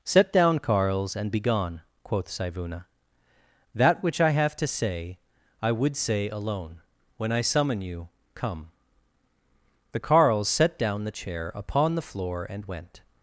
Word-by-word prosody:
"Set 190 Hz, +1 st, +5 dB
down, 170 Hz, -4 st, +6 dB
carles, 95 Hz, -7 st, 0 dB
and 105 Hz, -1 st, -4 dB
begone!" 105 Hz, -7 st, -1 dB, 0.2 s
quoth -, -, -3 dB
Saevuna; 90 Hz, -1 st, -7 dB, 0.9 s
"that 175 Hz, -, +5 dB
which 170 Hz, -3 st, -1 dB
I 160 Hz, -1 st, +6 dB
have 150 Hz, 0 st, +2 dB
to 155 Hz, -, -2 dB
say 90 Hz, -8 st, -3 dB, 0.4 s
I 110 Hz, +1 st, +1 dB
would 140 Hz, +5 st, 0 dB
say 105 Hz, -7 st, 0 dB
alone. 100 Hz, -6 st, -7 dB, 0.4 s
When 110 Hz, +1 st, -3 dB
I 120 Hz, +1 st, +1 dB
summon 135 Hz, -3 st, +2 dB
you, 85 Hz, -2 st, -9 dB, 0.2 s
come." 80 Hz, +1 st, -7 dB, 1.2 s
The -, -, -3 dB
carles 115 Hz, -10 st, +5 dB
set 165 Hz, +2 st, +3 dB
down 105 Hz, -3 st, -1 dB
the 105 Hz, -, -5 dB
chair 85 Hz, -4 st, -7 dB
upon 140 Hz, +11 st, 0 dB
the 165 Hz, -, -1 dB
floor 90 Hz, -, -6 dB
and 100 Hz, 0 st, -9 dB
went. 90 Hz, -4 st, -12 dB
105 Hz, 150 wpm, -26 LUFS, 90-145 Hz, 1.2 s, down